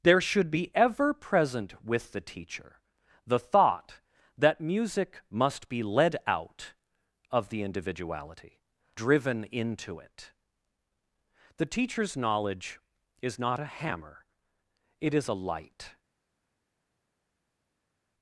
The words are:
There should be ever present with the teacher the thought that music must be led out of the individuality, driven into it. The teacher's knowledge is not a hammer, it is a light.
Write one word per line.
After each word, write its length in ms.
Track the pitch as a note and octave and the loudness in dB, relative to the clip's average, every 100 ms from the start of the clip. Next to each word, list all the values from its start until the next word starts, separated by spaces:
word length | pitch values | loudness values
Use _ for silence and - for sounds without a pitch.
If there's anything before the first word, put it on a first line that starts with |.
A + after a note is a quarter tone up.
There 180 | E3+ F#3 | 8 6
should 280 | - G#3 E3+ | 4 0 2
be 220 | F3+ F3+ | -2 -2
ever 380 | - A#3+ A3 C#4+ | 4 4 4 0
present 720 | D4 - F#3 D3 B2 F#2+ - | 0 2 2 2 -2 -6 -10
with 280 | G#2+ A#2 - | -2 -2 -2
the 100 | G2+ | -10
teacher 600 | - - E2 - - _ _ _ _ _ | -10 -14 -12 -14 -16 _ _ _ _ _
the 140 | - B2 | 0 0
thought 600 | - G3+ D#3 F2 - - _ _ _ - | 4 6 6 2 -10 -20 _ _ _ 4
that 220 | D3 - | 4 4
music 640 | D#3+ G3 A3+ G3+ F#3 - _ | -2 -2 0 -2 -4 -8 _
must 400 | G#2 C3+ - - | 0 0 0 -8
be 140 | A#2+ | -6
led 340 | G#2+ G#2+ E3+ D#3+ | 0 2 2 2
out 480 | - F2 E2 - - _ _ _ _ _ _ | -2 -4 -4 -16 -20 _ _ _ _ _ _
of 200 | B2 G2+ | -2 -2
the 120 | A2 | -4
individuality, 1000 | G2+ F#2+ F#2 F2 E2+ D#2 D2 E2 - _ _ _ _ | -4 -4 -6 -6 -6 -8 -10 -18 -20 _ _ _ _
driven 500 | - A2+ D3 C3 A2+ | -6 2 2 2 -4
into 540 | G#2+ A#2+ A2+ G#2+ - E2 | -4 -4 -4 -6 -10 -12
it. 340 | - - - _ _ _ _ _ _ _ _ _ _ _ _ - | -14 -20 -20 _ _ _ _ _ _ _ _ _ _ _ _ -6
The 80 | |
teacher's 520 | D#3 A3 B3 - G#3 C#3 | -2 0 -2 -2 -4 -2
knowledge 640 | A#2+ G#2+ G#2 F#2+ - - _ _ _ _ | 0 0 0 -4 -10 -16 _ _ _ _
is 160 | B2 A#2 | -8 -4
not 200 | B2 B2 | -2 -2
a 60 | |
hammer, 600 | D3 - D#3 E2+ D2+ - _ _ _ _ _ _ _ _ | -6 -8 -6 -6 -10 -20 _ _ _ _ _ _ _ _
it 140 | D#3 | -2
is 140 | D3 B2+ | 0 -2
a 40 | |
light. 640 | G2 F#2 D#2+ D#2+ _ - - _ _ _ _ _ _ _ _ _ _ _ _ _ _ _ _ _ _ _ _ _ _ | -4 -4 -8 -10 _ -20 -20 _ _ _ _ _ _ _ _ _ _ _ _ _ _ _ _ _ _ _ _ _ _